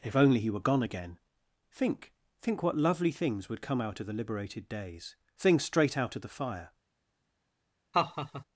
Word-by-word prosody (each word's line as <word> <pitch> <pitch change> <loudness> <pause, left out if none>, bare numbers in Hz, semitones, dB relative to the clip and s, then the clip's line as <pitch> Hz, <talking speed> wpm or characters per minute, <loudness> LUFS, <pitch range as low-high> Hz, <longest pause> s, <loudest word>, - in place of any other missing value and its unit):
If - - -7
only 135 -2 +8
he 110 +1 -1
were 105 -1 -3
gone 135 +1 +3
again, 90 -5 -6 0.5
think - - -3 0.3
think 220 -5 -2
what 175 -2 +1
lovely 170 +2 +3
things 120 - -3
would 115 - -6
come 130 -3 -1
out 105 -3 -6
of 110 - -6
the 105 - -7
liberated 105 -3 -6
days; 90 -6 -10 0.2
things 175 -7 +6
straight 145 -4 +3
out 125 -3 -1
of - - -7
the - - -11
fire." - - -7
120 Hz, 170 wpm, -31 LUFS, 105-150 Hz, 0.5 s, only